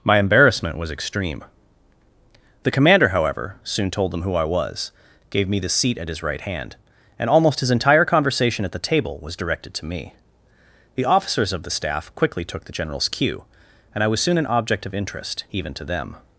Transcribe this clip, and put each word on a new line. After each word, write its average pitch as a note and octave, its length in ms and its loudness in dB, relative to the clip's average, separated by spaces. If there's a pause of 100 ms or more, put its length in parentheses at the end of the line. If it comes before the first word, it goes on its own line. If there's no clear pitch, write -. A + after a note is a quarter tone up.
My G#2 140 6
embarrassment G2+ 600 6
was E2 120 -6
extreme. D#2 540 -6 (1200)
The B2+ 80 2
commander D#3 380 6
however E2 540 0
soon G2 280 -2
told F#2+ 180 0
them E2+ 140 -4
who F#2+ 100 -2
I E2 120 0
was, D#2 460 -4 (380)
gave G2+ 180 0
me G2+ 120 0
the F#2 100 -6
seat - 300 0
at E2 100 -8
his E2 140 -8
right D2+ 180 -4
hand, D2+ 340 -8 (440)
and A#2 100 -2
almost D#3 300 4
his B2+ 120 0
entire C#3 320 6
conversation C3+ 640 0
at F2 60 -6
the F2 80 -8
table F#2+ 420 -2
was D#2+ 140 -10
directed E2 400 -6
to - 100 -8
me. D#2+ 300 -8 (800)
The B2+ 100 -2
officers C3+ 480 0
of E2+ 100 -6
the - 80 -10
staff D#2 440 -6
quickly A#2 280 -2
took - 220 -10
the - 60 -16
General's D2+ 380 -4
cue, D2 360 -2 (500)
and G#2 80 -2
I G#2+ 60 4
was A2 140 0
soon F3 180 2
an D#3+ 100 0
object A2+ 380 0
of F#2+ 80 -6
interest, - 580 -8
even D#2+ 240 -6
to D2 100 -10
them. D#2 320 -6 (220)